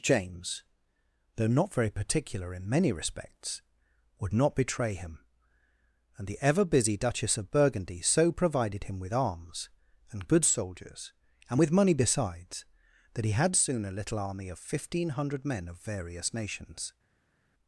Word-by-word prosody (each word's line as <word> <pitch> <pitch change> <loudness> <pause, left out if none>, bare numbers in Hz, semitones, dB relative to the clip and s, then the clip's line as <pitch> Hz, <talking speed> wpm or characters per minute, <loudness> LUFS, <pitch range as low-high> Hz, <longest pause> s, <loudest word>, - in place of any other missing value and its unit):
James, 90 - 0 0.7
though 110 - 0
not 150 - +3
very 115 -4 +1
particular 100 - -3
in 95 +2 -10
many 165 +7 +4
respects, - - -6 0.6
would 100 -1 -5
not 140 +7 +3
betray 120 -4 -1
him; 85 -3 -14 0.9
and 100 - -10
the 100 - -8
ever 150 +10 +5
busy 125 - +3
Duchess 120 -2 +1
of 105 -4 -8
Burgundy 105 -12 +2
so 160 - +6
provided 120 - -1
him 100 - -8
with 95 +3 -9
arms, 90 -10 -3 0.4
and 100 -3 -11
good 165 +1 +5
soldiers, 90 - +1 0.4
and - - +3
with 165 0 +5
money 195 -1 +7
besides, 95 - 0 0.5
that 115 - -3
he 110 - +1
had 185 - +3
soon 130 - +4
a 100 - -7
little 105 +2 -6
army 100 -1 -7
of 90 -3 -11
fifteen 165 - -4
hundred 145 -1 -4
men 120 -12 -4
of 85 0 -14
various 85 -2 -6
nations. 105 -4 -7
110 Hz, 155 wpm, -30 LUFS, 95-145 Hz, 0.9 s, money